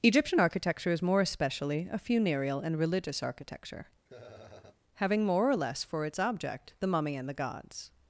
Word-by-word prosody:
Egyptian 295 +9 +6
architecture 175 0 +2
is 170 - 0
more 185 +2 +4
especially 145 -2 -1
a 220 - -2
funereal 150 - +1
and 160 0 -3
religious 175 +4 -1
architecture, - - -9 1.1
having 210 +1 +2
more 195 +8 +4
or 275 - +4
less 140 - -2
for 155 -2 -4
its 155 +5 -6
object 215 -1 -3
the 190 - -2
mummy 155 -6 0
and 130 0 -7
the 140 - -6
Gods. 125 - -8
170 Hz, 165 wpm, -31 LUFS, 145-195 Hz, 1.1 s, Egyptian